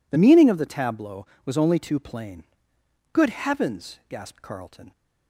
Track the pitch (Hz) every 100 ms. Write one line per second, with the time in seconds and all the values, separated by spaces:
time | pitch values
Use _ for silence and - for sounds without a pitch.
0 | _ 147 214 339 277 175 143 - 127 110
1 | 104 95 - _ - 139 156 170 - 147
2 | - 117 107 87 _ _ _ _ _ _
3 | _ - 294 - 285 285 185 98 - -
4 | _ 117 98 _ - 98 87 - 92 _
5 | _ _